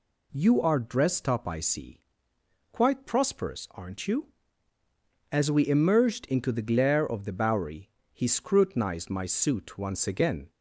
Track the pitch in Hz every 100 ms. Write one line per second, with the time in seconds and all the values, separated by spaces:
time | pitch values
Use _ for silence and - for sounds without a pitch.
0 | _ _ _ 135 190 240 165 147 113 123
1 | 160 - - 120 - 82 - - 64 -
2 | _ _ _ _ _ _ _ - 247 277
3 | - 247 277 - 80 65 - - 92 101
4 | - 247 - _ _ _ _ _ _ _
5 | _ _ _ 147 143 147 143 147 165 214
6 | 247 - - 131 127 113 107 117 135 147
7 | 156 107 101 92 110 110 78 82 - _
8 | _ _ 120 - - 202 190 131 101 85
9 | - 95 92 - 151 113 - - 98 98
10 | - 92 160 82 69 _